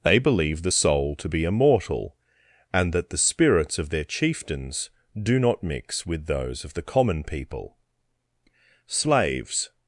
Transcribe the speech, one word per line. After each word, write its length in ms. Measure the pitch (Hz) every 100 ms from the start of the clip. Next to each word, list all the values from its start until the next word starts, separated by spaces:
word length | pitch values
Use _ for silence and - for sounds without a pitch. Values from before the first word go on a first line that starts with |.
They 160 | - 107
believe 440 | 143 107 76 78
the 80 | 90
soul 460 | - 85 71 71 73
to 120 | 82
be 140 | 82
immortal, 720 | 80 107 143 117 - 64 50 _ _ _ _ _ _
and 200 | 92 90
that 160 | 87 -
the 80 | 92
spirits 640 | - - 160 90 73 -
of 100 | 76
their 160 | 80
chieftains 840 | 76 - 160 156 - 73 67 - - _ _ 107
do 180 | 104 127
not 240 | 120 -
mix 420 | 87 67 - -
with 220 | - 80 78
those 360 | 71 64 -
of 100 | 76
the 100 | -
common 400 | - 131 123 80
people. 540 | 76 73 65 - 50 _ _ _ _ _ _ _ _ _ _ _ _
Slaves 840 | - 147 139 80 65 55 - - _